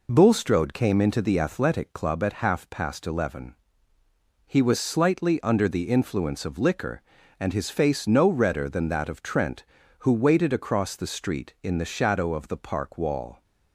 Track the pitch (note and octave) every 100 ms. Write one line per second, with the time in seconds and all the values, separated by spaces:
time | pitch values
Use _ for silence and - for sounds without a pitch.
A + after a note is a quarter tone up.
0 | - A#2+ G#3 A3+ - G2 D2+ - A2+ G2+
1 | G#2 A2+ G2+ F2+ D#2 - C#3+ D#3 - -
2 | E2+ D#2+ G#2 - G#2+ F2+ - - D#2+ -
3 | E2+ D#2+ D2+ C#2 B1+ - _ _ _ _
4 | _ _ _ _ _ C#3 B2 - - -
5 | F3 F#3 E3+ E3 A2 A2+ G2+ F2+ F2 B2
6 | B2+ G#2 D#2+ C#2+ E2 D2+ C3 - B1+ A#1
7 | _ _ _ _ F#2+ G2 - - D3 C#3
8 | - A#2+ F#3 D3 G#2 D2 C#2+ F2 E2 D#2+
9 | D2+ D#2 - C#3+ E2 - _ _ _ _
10 | C3+ A#2 C3+ E3 E3+ B2+ - G#2+ F#2+ -
11 | F2 - - D2 A#1+ _ G2+ F2 E2 -
12 | A#2 G2 E2+ D#2 - D#2+ - D#2 C#2 -
13 | D#2 C#2 A#1+ - _ _ _